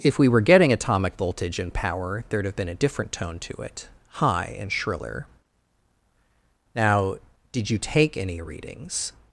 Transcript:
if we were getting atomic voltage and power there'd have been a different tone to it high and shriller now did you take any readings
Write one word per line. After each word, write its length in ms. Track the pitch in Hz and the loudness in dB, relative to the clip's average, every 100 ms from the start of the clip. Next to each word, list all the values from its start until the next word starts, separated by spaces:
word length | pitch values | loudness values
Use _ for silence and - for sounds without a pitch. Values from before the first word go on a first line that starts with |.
if 140 | 147 - | 2 6
we 100 | 131 | 6
were 140 | 120 | 6
getting 320 | 110 185 156 | 8 8 8
atomic 460 | 113 - 98 92 - | 2 2 2 0 -2
voltage 420 | 92 - 90 87 | -4 -2 -6 -4
and 140 | 87 | -4
power 500 | - 95 87 90 104 - | -4 -4 -4 -6 -8 -4
there'd 160 | 107 | -4
have 100 | 98 | -4
been 140 | 98 92 | -4 -6
a 60 | |
different 360 | 87 139 - 92 | -2 -2 -2 -8
tone 280 | - 85 82 | -6 -8 -8
to 140 | - - | -12 -12
it 280 | 131 - - - _ | -12 -14 -18 -20 _
high 480 | - 143 87 92 - | -2 0 0 -4 -10
and 140 | 101 | -6
shriller 560 | - - 85 58 - - _ _ _ _ _ _ _ _ _ _ _ _ _ _ | -4 -4 -6 -8 -10 -12 _ _ _ _ _ _ _ _ _ _ _ _ _ _
now 440 | 120 107 104 95 101 - _ _ | 0 2 2 0 -6 -14 _ _
did 180 | 127 107 | -6 -2
you 100 | 107 | -2
take 380 | - 156 156 - | 2 2 2 0
any 240 | 95 85 | -6 -8
readings 680 | 82 78 - - 170 - - _ _ | -10 -12 -14 -16 -10 -8 -8 _ _